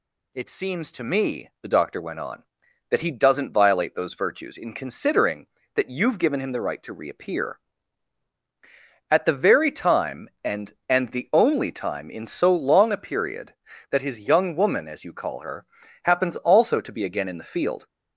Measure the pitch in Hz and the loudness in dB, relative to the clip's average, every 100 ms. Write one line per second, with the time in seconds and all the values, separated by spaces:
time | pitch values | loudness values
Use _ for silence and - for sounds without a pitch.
0 | _ _ _ 131 123 - 190 180 156 - | _ _ _ -10 -8 -6 -6 -4 -6 -6
1 | 120 190 175 73 - _ 98 101 85 92 | -2 0 0 -4 -12 _ 0 2 2 -4
2 | 82 80 69 52 _ _ _ _ _ 117 | -8 -8 -10 -10 _ _ _ _ _ -2
3 | 165 123 135 135 120 104 101 92 85 - | -2 4 4 4 0 4 4 4 0 -4
4 | 90 - 92 - 62 71 113 104 131 - | -8 -4 -6 -6 -14 -12 -12 -10 -6 -2
5 | 277 247 101 76 - _ _ - 127 127 | 0 2 2 -2 -14 _ _ -4 -4 0
6 | 226 196 165 139 135 123 95 78 - 87 | 0 2 0 0 -4 -4 -4 -6 -10 -12
7 | 76 - - 165 76 - _ _ _ _ | -12 -12 -6 -4 -4 -8 _ _ _ _
8 | _ _ _ _ _ _ _ - _ _ | _ _ _ _ _ _ _ -20 _ _
9 | _ 156 - 135 175 254 311 - 185 135 | _ 2 2 2 4 6 4 0 2 2
10 | 78 71 101 _ 123 104 101 _ - 131 | 0 -8 -16 _ -6 -6 -8 _ 0 0
11 | 123 123 - 156 247 294 101 - 95 73 | 0 -6 2 4 4 2 -2 -4 -6 -6
12 | 76 110 113 - 185 175 135 165 226 208 | -10 -10 -4 2 4 4 4 4 4 0
13 | - 131 80 50 - _ _ - _ 139 | -4 -4 -2 -6 -12 _ _ -20 _ -2
14 | 139 113 104 165 190 151 202 110 78 78 | -2 -6 2 2 2 0 0 0 -6 -12
15 | 87 82 85 64 76 78 _ _ - - | -12 -10 -8 -8 -10 -12 _ _ -20 -6
16 | - 175 175 - 170 202 233 131 - 107 | 0 0 0 -2 4 6 6 0 -2 -6
17 | 95 98 95 87 - 175 120 55 - _ | -4 -2 -4 -6 -6 -4 -2 -4 -14 _
18 | _ | _